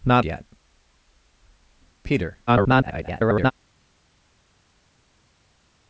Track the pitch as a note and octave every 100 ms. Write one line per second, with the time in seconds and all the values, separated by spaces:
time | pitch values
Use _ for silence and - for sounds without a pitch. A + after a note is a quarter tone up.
0 | B2+ B2 D#2+ D#2+ - _ _ _ _ _
1 | _ _ _ _ _ _ _ _ _ _
2 | - C#3+ E2+ - - A#2+ G2 C3 - -
3 | - F2 A2+ G#2+ C3 _ _ _ _ _
4 | _ _ _ _ _ _ _ _ _ _
5 | _ _ _ _ _ _ _ _